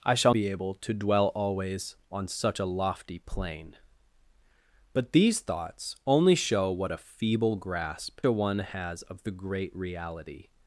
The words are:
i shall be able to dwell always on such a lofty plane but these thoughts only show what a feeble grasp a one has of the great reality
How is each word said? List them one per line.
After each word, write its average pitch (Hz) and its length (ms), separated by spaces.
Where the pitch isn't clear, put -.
i 123 120
shall 120 180
be 107 160
able 95 280
to - 180
dwell 101 340
always 95 680
on 95 180
such - 320
a 98 60
lofty 92 540
plane 80 560
but 127 180
these 214 280
thoughts - 560
only 160 280
show 98 380
what 92 180
a 80 80
feeble 110 580
grasp 87 680
a 127 60
one 101 300
has 90 420
of - 200
the 110 80
great 95 440
reality 85 720